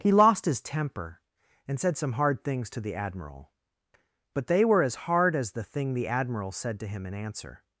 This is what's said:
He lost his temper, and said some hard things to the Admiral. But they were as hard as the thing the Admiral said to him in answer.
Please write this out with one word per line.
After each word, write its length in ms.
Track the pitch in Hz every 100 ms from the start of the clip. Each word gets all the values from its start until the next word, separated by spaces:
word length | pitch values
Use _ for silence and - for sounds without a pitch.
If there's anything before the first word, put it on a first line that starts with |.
He 100 | 208
lost 340 | 202 214 208
his 160 | 175 131
temper, 600 | - 156 147 - 82 85 _ _ _ _ -
and 120 | 139
said 160 | 185
some 180 | 160 139
hard 300 | 113 147 135
things 260 | 143 131 117
to 100 | -
the 140 | 104
Admiral. 560 | 87 101 90 76 67 69 _ _ _ _ _ _ _ _
But 140 | 143 127
they 180 | 180
were 160 | 226 202
as 140 | 135
hard 400 | - - 175 180
as 160 | 151 113
the 120 | 117
thing 300 | 107 147 135
the 140 | 123 92
Admiral 440 | 120 127 113 95
said 280 | 95 120 104
to 80 | 104
him 180 | 104
in 80 | 92
answer. 500 | 101 107 - 67 62 _ _